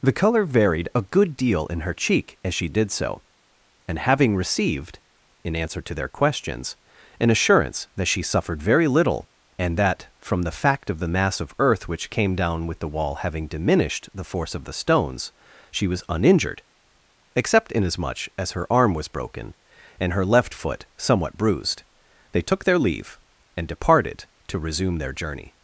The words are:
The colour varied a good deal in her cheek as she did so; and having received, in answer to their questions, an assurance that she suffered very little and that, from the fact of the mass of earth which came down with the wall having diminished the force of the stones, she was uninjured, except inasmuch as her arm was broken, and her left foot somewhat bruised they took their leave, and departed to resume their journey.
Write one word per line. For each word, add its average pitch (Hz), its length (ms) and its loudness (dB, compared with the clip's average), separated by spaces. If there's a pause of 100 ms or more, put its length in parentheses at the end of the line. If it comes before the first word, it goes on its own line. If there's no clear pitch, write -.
The 139 80 6
colour 214 340 2
varied 101 500 4
a 113 80 2
good 175 340 2
deal 101 300 2
in 85 140 -4
her 87 120 -4
cheek - 500 -2
as 92 120 -2
she 87 120 -4
did 101 240 0
so; 53 300 -4 (680)
and 82 120 -4
having 127 360 4
received, 90 640 -2 (460)
in 82 120 -2
answer 82 240 -4
to 82 140 -10
their 71 140 -4
questions, - 680 -2 (440)
an 117 100 4
assurance 110 580 4 (100)
that 92 100 -2
she - 160 -2
suffered 82 400 -2
very 143 240 4
little 131 400 2 (320)
and 87 180 0
that, 95 300 0 (120)
from 90 220 -2
the 85 160 -4
fact 139 320 0
of 90 80 -4
the 85 100 -4
mass 95 320 0
of 82 200 -8
earth 131 280 2
which - 220 -6
came 98 260 0
down 85 300 -2
with 82 140 -6
the 85 80 -6
wall 76 280 -4
having 78 320 -6
diminished 87 640 0
the 95 120 -10
force 85 320 -6
of 71 100 -10
the - 80 -12
stones, 82 580 -2 (380)
she - 160 -4
was 90 240 -2
uninjured, 80 540 2 (720)
except 220 360 2
inasmuch 87 580 -2 (100)
as 95 140 -6
her - 200 -4
arm 120 220 4
was 78 160 -6
broken, 58 440 -10 (460)
and 90 140 0
her 95 100 0
left 120 300 2
foot - 320 -6 (100)
somewhat 92 400 0
bruised 90 480 0 (480)
they - 100 2
took - 220 -2
their 180 140 4
leave, 82 420 -2 (380)
and 82 100 -4
departed - 580 2 (200)
to 92 140 -4
resume 80 400 -2
their 67 120 -4
journey. 71 520 -10